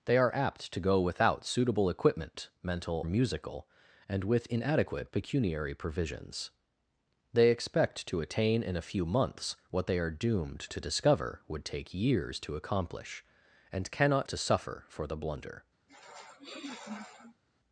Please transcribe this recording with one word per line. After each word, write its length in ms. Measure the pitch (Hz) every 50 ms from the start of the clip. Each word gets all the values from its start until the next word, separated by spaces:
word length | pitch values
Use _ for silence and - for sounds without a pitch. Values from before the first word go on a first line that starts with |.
| _
They 120 | - 120
are 160 | 127 127 - -
apt 380 | 139 135 104 - - - - -
to 60 | 101
go 200 | 85 95 98 95
without 460 | 92 90 85 - 117 107 80 - -
suitable 440 | - - 123 127 120 107 107 101 90
equipment, 600 | 85 - - 151 - - 80 - _ - - - _ _ -
mental 400 | 90 87 87 - - 85 80 76
musical, 640 | 82 90 117 131 107 82 73 - - 71 69 - _ _ _ - - - - - -
and 140 | 98 98 92
with 240 | 98 120 120 -
inadequate 640 | - 120 117 117 131 160 135 98 - - 71 - -
pecuniary 640 | - 107 - - - 143 120 90 78 76 78 69 71
provisions. 760 | - - 85 71 92 82 73 62 - - 50 - - - - _ _ _ _ _ _ _ _ _ _ _ _ _ _ _ _
They 180 | - 117 117 120
expect 580 | 117 117 - - - 165 139 - - - -
to 140 | - - 85
attain 420 | 76 - - - 110 110 113 117 -
in 120 | - 90
a 60 | 85
few 240 | - - - 101 87
months 500 | 80 95 131 120 73 - - - - - _ _ _
what 180 | - 92 92
they 120 | - 95 87
are 120 | 85 82
doomed 480 | 80 78 - 117 113 95 78 69 67 - - -
to 120 | - 92
discover 600 | - 76 - - - 143 143 87 62 58 - - _
would 180 | - 80 73 -
take 280 | - - 73 67 - -
years 460 | 87 107 139 131 95 69 60 - -
to 140 | - - 90
accomplish, 680 | 90 - - 104 98 87 - - - - - - - _ _ _ _ _ _ _ _ _ _
and 200 | - 95 92 -
cannot 380 | - - 143 143 139 139 -
to 140 | - -
suffer 480 | 85 - - 110 92 - 65 - - - _
for 180 | - - 78
the 100 | 71 80
blunder. 480 | 78 82 78 73 67 - - - - _ _ _ _ _ _ - - - - - - - - - - 277 - - - - 277 247 - - 214 214 208 214 - - - - 233 - _ _ _ _ _ _ _